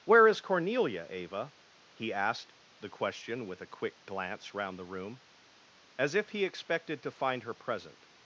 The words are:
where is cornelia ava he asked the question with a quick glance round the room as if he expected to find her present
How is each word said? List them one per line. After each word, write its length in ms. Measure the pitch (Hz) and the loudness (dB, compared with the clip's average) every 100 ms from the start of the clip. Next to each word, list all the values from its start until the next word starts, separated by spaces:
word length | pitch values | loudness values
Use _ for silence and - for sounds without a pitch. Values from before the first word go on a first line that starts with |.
where 240 | - 226 220 | 8 10 10
is 140 | 196 | 8
cornelia 680 | - 185 170 247 170 90 82 | 0 0 2 2 0 -2 -6
ava 440 | 92 85 98 135 - - - - | -8 -6 -6 -8 -12 -20 -20 -20
he 180 | - 113 | -6 -4
asked 420 | 101 101 120 - - - - | 0 0 -2 -8 -20 -20 -16
the 100 | 104 | -16
question 560 | - 104 - - 123 | -4 -4 -4 -8 -6
with 160 | 104 90 | -6 -10
a 60 | - | -12
quick 380 | - 107 - | -6 -6 -6
glance 480 | - 98 92 104 - | -8 -6 -6 -8 -8
round 260 | 98 98 92 | -6 -6 -6
the 60 | |
room 360 | 87 95 98 127 - - - - - - - - | -10 -8 -10 -12 -20 -20 -20 -20 -20 -20 -16 -2
as 160 | 147 | 0
if 140 | 185 208 | 0 -2
he 140 | 208 | -2
expected 600 | 185 - - 170 - 147 | -2 -4 -4 -4 -4 -8
to 80 | 143 | -8
find 320 | - 135 127 | -4 -2 -2
her 100 | 110 | -6
present 540 | 107 - 107 80 62 - - | -10 -6 -6 -6 -20 -20 -20